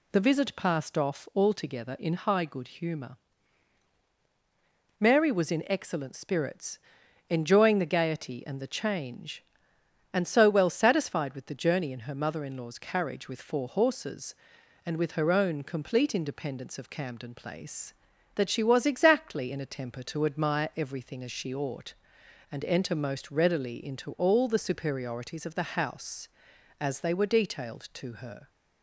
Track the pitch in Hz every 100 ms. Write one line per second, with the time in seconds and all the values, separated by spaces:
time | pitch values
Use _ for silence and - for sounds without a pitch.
0 | _ 196 214 285 220 - 185 160 - 165
1 | 139 - - 196 202 202 143 127 123 131
2 | 165 170 - 190 160 135 127 - 170 160
3 | 120 127 _ _ _ _ _ _ _ _
4 | _ _ _ _ _ _ _ _ _ _
5 | 214 277 311 190 160 156 - 190 - 160
6 | 131 - - 180 135 - - - _ _
7 | _ _ _ 165 156 202 220 208 160 175
8 | 165 156 - 120 - 135 135 - 220 196
9 | 131 - 151 - _ _ _ _ _ _
10 | _ 190 175 240 214 202 185 - 220 302
11 | - 170 139 139 - 143 170 180 156 127
12 | 113 139 151 156 139 131 120 - - 180
13 | 151 131 - 131 - 147 127 - 247 -
14 | 131 - - - _ - _ _ - 160
15 | 170 - 156 185 190 151 139 160 - 226
16 | 285 190 147 - 151 131 127 - 123 -
17 | 131 120 120 120 110 80 151 - - _
18 | _ _ _ - 196 - 220 240 196 -
19 | 320 302 - 147 127 139 135 - 127 131
20 | 127 151 151 139 151 147 156 - 135 135
21 | - 127 123 - 131 131 143 113 - -
22 | _ _ - - _ 143 - 175 190 160
23 | 143 135 - 143 175 165 127 120 143 131
24 | - - 180 220 254 214 - 175 156 135
25 | 123 117 123 160 165 170 165 - 135 -
26 | - - - _ - - _ _ 143 131
27 | 170 180 202 226 214 - 120 110 - -
28 | 127 110 120 107 - _ _ _